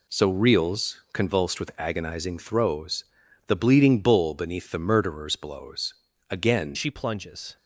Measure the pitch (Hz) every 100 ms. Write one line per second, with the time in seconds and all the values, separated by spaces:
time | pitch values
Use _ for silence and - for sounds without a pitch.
0 | _ - 98 92 120 101 82 107 - -
1 | _ - 95 95 87 - 87 - 80 85
2 | 80 82 90 87 - 110 107 76 82 -
3 | - _ _ _ - 95 117 139 139 120
4 | 101 107 80 73 85 87 - 82 85 110
5 | 92 76 76 - 76 69 67 - - _
6 | _ _ _ 92 113 117 76 69 151 -
7 | 123 107 87 - - -